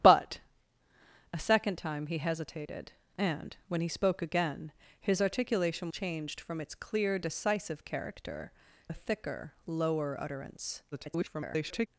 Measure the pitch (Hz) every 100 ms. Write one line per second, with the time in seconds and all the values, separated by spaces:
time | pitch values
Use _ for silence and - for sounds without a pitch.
0 | 190 156 - - - _ _ _ _ _
1 | - - _ 160 - 220 220 180 165 147
2 | 151 165 160 160 156 156 151 - - -
3 | _ - 190 151 - - - 170 170 -
4 | 190 185 165 175 165 135 151 - - -
5 | - 185 196 - 240 208 170 160 175 -
6 | 185 160 151 - - 160 151 - - 220
7 | 202 190 170 - 208 208 - 151 - 147
8 | - - - - - - - - - 160
9 | - 214 - 113 151 - - 160 160 156
10 | 143 139 143 139 147 - - - _ 143
11 | 147 165 175 156 - 156 151 - 233